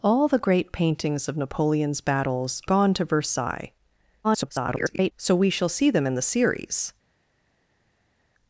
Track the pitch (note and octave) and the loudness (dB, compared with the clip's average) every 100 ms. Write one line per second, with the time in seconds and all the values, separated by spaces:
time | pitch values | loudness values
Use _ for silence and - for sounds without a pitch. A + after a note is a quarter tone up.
0 | G3+ B3 D4 B3+ - F#3 - - E3 D3+ | 2 2 4 2 4 2 0 0 0 0
1 | D#3 D3 - D3+ C3+ - D3+ D3+ D3 D3 | -2 -2 -4 -4 -6 -2 0 2 0 -2
2 | - C#3 C3+ B2+ B2+ - - F#3+ G3+ F#3+ | -2 -2 -2 -4 -4 -8 0 2 4 2
3 | E3 D#3 - - A#2+ - - _ _ _ | 0 0 0 -4 -4 -6 -12 _ _ _
4 | _ _ G#3+ G#3+ - - B2 - - - | _ _ -2 0 -2 -4 -4 -2 -4 -2
5 | F#3+ _ - F3+ G3 - F3 - C#4+ G3 | -2 _ 0 4 4 2 -4 0 2 2
6 | C#3 B2+ - A#3+ A#3+ - - - - _ | 0 -2 -2 0 0 -2 -6 -8 -8 _
7 | _ _ _ _ _ _ _ _ _ _ | _ _ _ _ _ _ _ _ _ _
8 | _ _ _ _ | _ _ _ _